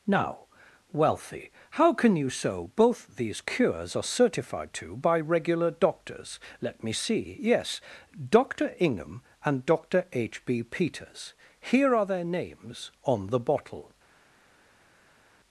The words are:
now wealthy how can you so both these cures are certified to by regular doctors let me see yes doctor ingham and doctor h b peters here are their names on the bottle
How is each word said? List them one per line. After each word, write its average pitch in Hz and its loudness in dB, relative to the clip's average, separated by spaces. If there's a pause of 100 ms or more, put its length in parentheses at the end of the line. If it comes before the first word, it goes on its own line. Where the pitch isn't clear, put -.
now 147 0 (440)
wealthy - -2 (200)
how 330 4
can 220 4
you 139 0
so 95 -4
both - 2
these 110 -4
cures 90 -2
are 107 -2
certified 120 0
to 85 -10
by 165 2
regular 165 0
doctors - -2 (220)
let - -8
me 113 -4
see 101 -4
yes 208 0 (500)
doctor 262 2
ingham 104 -2 (220)
and 135 0
doctor 170 2
h 113 -6
b 120 -2
peters - -6 (280)
here 262 4
are 208 2
their 185 -2
names 131 -8 (120)
on 104 0
the 123 0
bottle 120 -4 (1600)